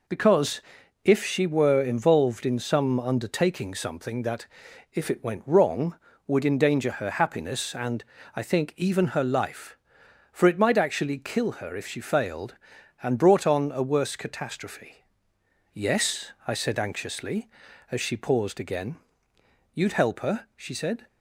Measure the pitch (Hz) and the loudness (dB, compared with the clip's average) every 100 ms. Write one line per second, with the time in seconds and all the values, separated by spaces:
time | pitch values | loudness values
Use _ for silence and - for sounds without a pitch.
0 | _ - 220 175 147 - - - _ _ | _ 2 4 4 2 -4 -14 -20 _ _
1 | - 202 - - 180 156 147 135 131 120 | 4 4 2 -2 0 4 4 4 2 2
2 | 160 160 131 113 135 123 - 147 135 127 | 4 6 4 0 -2 -2 0 0 2 0
3 | 123 127 113 - 180 180 101 92 90 82 | 0 -2 -2 -2 -2 -2 -10 -8 -10 -8
4 | - 120 117 117 - - - - _ - | -8 -6 -6 -6 -12 -20 -20 -20 _ -6
5 | - - 117 101 - 185 143 92 165 - | -4 -4 -4 -8 2 4 4 2 -4 -6
6 | _ _ - 139 143 139 147 143 123 - | _ _ -2 2 2 4 4 4 0 -4
7 | 101 - - - 82 135 - 117 123 117 | -6 0 -2 -2 -8 -6 -8 -6 -4 -6
8 | - - - - 113 175 151 - 180 185 | -8 -20 -12 -10 0 0 0 -2 0 2
9 | 175 160 127 131 95 - - - _ _ | 2 0 0 0 -2 -8 -18 -20 _ _
10 | - _ _ - 180 170 220 220 156 - | -20 _ _ 4 4 6 4 4 2 -2
11 | 143 139 - 233 226 - 85 90 - - | -4 -4 -4 -2 -2 -4 -8 -8 -8 -12
12 | - 151 101 80 107 - - - - _ | 0 0 0 -6 -10 -12 -20 -20 -20 _
13 | 123 123 175 196 165 147 143 135 131 147 | -2 4 6 6 4 2 0 -4 0 0
14 | 131 - 135 - 127 - 104 - - - | -2 -6 -12 -10 -10 -10 -14 -16 -20 -20
15 | _ _ _ _ _ _ _ - 98 190 | _ _ _ _ _ _ _ -6 0 0
16 | - - - - - 117 - 113 104 92 | 0 -6 -12 -10 -6 -4 -2 -2 -4 -6
17 | 90 - 92 190 - - - - _ 120 | -10 -10 -6 -6 -6 -20 -20 -20 _ -6
18 | - 113 - 127 101 - 95 90 95 165 | -4 -4 0 0 0 -6 -8 -6 -6 -10
19 | _ _ _ _ _ _ _ - 196 - | _ _ _ _ _ _ _ -2 0 2
20 | 117 107 127 220 - _ - 127 156 233 | 0 0 -4 -4 -8 _ -12 -6 -4 -6
21 | - _ | -10 _